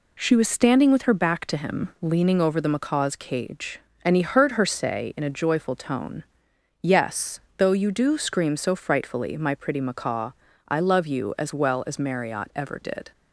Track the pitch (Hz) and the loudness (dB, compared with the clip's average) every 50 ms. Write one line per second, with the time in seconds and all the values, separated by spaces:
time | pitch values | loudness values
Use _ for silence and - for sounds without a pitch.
0 | _ _ _ - - - 254 226 226 - - - - 240 247 262 285 277 269 254 | _ _ _ -8 2 4 4 4 4 2 2 4 6 6 8 8 6 6 6 4
1 | - - 226 170 180 165 170 - - - - 143 151 - - - - 185 _ _ | 4 2 2 2 2 0 0 -2 -4 -6 -6 -4 -4 -6 -4 -4 -6 -6 _ _
2 | - 160 165 175 175 185 185 185 165 160 151 165 151 151 147 147 - - 156 143 | -2 0 2 2 2 2 4 4 2 2 2 0 0 0 -2 -2 -2 -2 -2 0
3 | 139 139 - _ - - 135 123 113 - - - - - - - _ _ _ _ | 0 -2 -4 _ -8 -6 -6 -6 -6 -8 -10 -12 -12 -12 -12 -16 _ _ _ _
4 | _ 175 180 180 175 - - 262 277 285 247 220 196 - - - - 123 95 104 | _ 2 2 2 2 4 4 4 4 4 2 0 0 0 0 -4 -4 -4 -4 -4
5 | 117 113 - - 147 143 139 - 165 160 160 156 - - 127 - - - 139 113 | -6 -6 -6 -4 -4 -4 -4 -2 0 0 0 0 -2 -6 -8 -6 -6 -6 -6 -6
6 | 73 - - 160 - _ _ _ _ _ _ _ _ _ _ _ - 170 185 175 | -6 -8 -10 -12 -14 _ _ _ _ _ _ _ _ _ _ _ 2 4 4 4
7 | - - - - - - - - _ _ _ - 190 190 190 196 196 208 190 233 | 4 2 -4 -8 -8 -8 -10 -14 _ _ _ 2 2 2 4 2 0 -2 0 0
8 | 254 277 311 302 - - - 185 170 151 151 147 - 185 185 - - - 147 135 | 0 0 0 0 -4 -4 -2 0 0 0 0 -2 -2 -2 -2 -2 0 0 0 0
9 | - - - 120 120 71 92 151 156 147 143 _ - - 143 139 131 127 123 - | 0 -4 -6 -6 -6 -4 -6 -4 -2 -2 -4 _ -4 -6 -4 -4 -4 -4 -6 -4
10 | - 131 117 113 113 117 - _ _ _ _ _ _ _ 143 151 175 190 185 185 | -4 -4 -4 -4 -6 -8 -10 _ _ _ _ _ _ _ -2 0 2 2 2 2
11 | 165 151 139 127 104 104 - - 151 147 - 143 151 131 127 127 - - 139 - | 2 0 -4 -4 -4 -4 -4 -6 -6 -6 -2 0 0 2 0 0 -4 -6 -6 -4
12 | 143 135 131 123 120 113 113 104 101 - _ - 143 - - - - - - - | -4 -4 -4 -4 -6 -6 -6 -8 -8 -6 _ -8 -8 -8 -10 -10 -8 -8 -8 -8
13 | - - _ _ _ _ | -10 -14 _ _ _ _